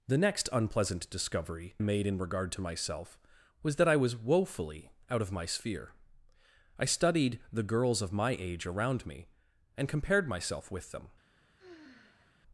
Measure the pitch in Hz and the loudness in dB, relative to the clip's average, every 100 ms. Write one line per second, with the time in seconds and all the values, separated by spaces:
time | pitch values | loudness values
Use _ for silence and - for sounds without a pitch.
0 | - 135 202 - - 123 107 117 98 87 | 2 4 4 2 0 2 2 2 0 -2
1 | - 92 - 92 80 82 87 - 104 104 | -6 -6 -4 -4 -4 -8 -10 -2 0 2
2 | 101 95 90 95 92 - 90 82 - 78 | 0 -2 -2 -2 -4 -4 -6 -4 -6 -6
3 | 82 - - - - _ 156 143 165 151 | -10 -18 -20 -20 -20 _ -4 4 6 6
4 | 127 120 110 175 190 - 78 78 - - | 4 0 2 4 4 -4 -6 -8 -14 -20
5 | - 120 101 98 85 - 117 87 - - | -4 -2 0 -2 -4 -4 -4 -6 -8 -20
6 | - - - _ _ _ _ - 127 - | -20 -20 -20 _ _ _ _ -4 -2 4
7 | 170 165 131 117 - 113 104 113 127 117 | 4 4 2 0 -6 -4 0 2 2 2
8 | 95 101 117 87 90 87 92 92 120 127 | 0 0 0 0 -4 -6 -4 -2 0 -2
9 | - 71 - _ _ _ _ - 139 151 | -4 -14 -18 _ _ _ _ -6 -2 -2
10 | 151 202 156 90 - 73 - 92 - - | 2 2 2 -4 -4 -6 -6 -10 -8 -12
11 | - - _ _ _ _ 370 330 285 254 | -14 -20 _ _ _ _ -20 -20 -20 -20
12 | - _ _ _ - | -20 _ _ _ -20